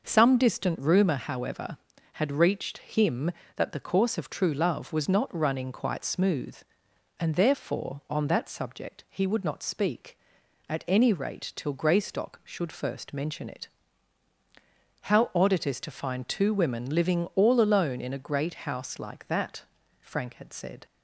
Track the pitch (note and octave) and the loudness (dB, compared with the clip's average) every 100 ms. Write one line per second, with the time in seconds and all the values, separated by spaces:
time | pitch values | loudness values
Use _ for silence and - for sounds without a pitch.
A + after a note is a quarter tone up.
0 | - - B3+ B3+ B3+ - F#3 D#3+ C#3 F#3+ | 2 6 8 8 4 2 -2 0 4 4
1 | G3 C3+ - B2+ B2 - G2+ - _ _ | 4 2 -2 -4 -4 -6 -8 -10 _ _
2 | _ - D3+ C#3+ E3+ G3+ - - - - | _ -4 -2 4 4 4 -8 -12 -4 2
3 | G3+ B2 D#3 - - - E3 C#3 - F#3 | 2 2 -4 -4 -16 -2 -2 -2 0 2
4 | A#3 - - - F3 C#3 E3+ D3+ C3 D#3 | 2 -2 -8 0 0 2 0 -2 -2 -2
5 | D3+ F#3+ B3+ E3 D3 C3+ C3 - - A#2+ | 2 0 0 -2 0 0 -6 -6 -6 -4
6 | - - F#3+ C#3+ - - _ _ _ _ | -6 0 0 0 -4 -12 _ _ _ _
7 | _ _ E3 D3+ A3+ C#4 - B2+ - C#3 | _ _ -2 2 2 2 -2 -6 -4 -10
8 | - D3 D3 F3+ - - B2+ - - - | -4 -4 0 -2 -2 -10 -10 -8 -14 -14
9 | _ - F#3+ G#3 F3+ - - - G3 B2 | _ -4 -2 0 -4 -6 -10 -2 -2 -4
10 | - _ _ _ _ _ - D#3 - G3 | -14 _ _ _ _ _ -8 -8 0 4
11 | B3 E3+ B2 - - - D3 C3+ D#3 F#3+ | 4 2 -4 -8 -12 -6 -6 0 2 2
12 | - - - - - - E3+ - C3 - | 0 -8 -8 -12 -18 -8 -8 -4 -6 -6
13 | - C#3 D3+ - A#2+ - - _ _ _ | -10 -6 -6 -6 -10 -12 -18 _ _ _
14 | _ _ _ _ _ - _ _ _ _ | _ _ _ _ _ -20 _ _ _ _
15 | - G#3+ A#3 E3+ F#3+ F#3 D3 C3 - - | 2 2 4 2 2 2 -2 -6 -10 -8
16 | C3+ B2+ B2+ - G3+ G3+ D#3 A#2 B2 D#3+ | -6 -6 -8 0 0 2 0 -2 -2 0
17 | E3+ F3 E3+ - G#3+ B3+ G#3 G#3 D#3+ B2 | 2 0 0 2 4 4 4 4 2 -2
18 | B2+ C3+ C3+ C#3+ D#3 - - B2+ B2+ - | -6 -6 -2 -2 -2 -4 -6 -6 -8 -10
19 | A2 - - E3+ F3+ - _ _ _ _ | -10 -12 -4 -4 -4 -10 _ _ _ _
20 | - D3+ B2 - - - - B2 - _ | -8 -6 -6 -12 -16 -12 -12 -12 -20 _